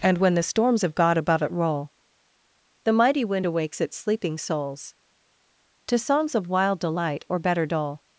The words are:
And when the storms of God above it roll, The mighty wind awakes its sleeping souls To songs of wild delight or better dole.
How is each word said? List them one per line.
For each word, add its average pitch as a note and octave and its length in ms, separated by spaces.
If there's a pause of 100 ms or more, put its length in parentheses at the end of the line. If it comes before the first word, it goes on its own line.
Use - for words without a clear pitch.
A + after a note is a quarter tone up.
And F#3 160
when F3+ 160
the E3+ 100
storms A3+ 400
of D#3+ 120
God E3+ 220
above D#3+ 240
it D#3 100
roll, D#3+ 400 (920)
The A3+ 80
mighty B3+ 300
wind G3 220
awakes D#3+ 360
its E3 160
sleeping F3+ 420
souls D3 560 (920)
To A#3+ 100
songs D4+ 360
of F#3 140
wild F#3+ 320
delight E3 480
or F3+ 100
better E3+ 280
dole. D3+ 360 (160)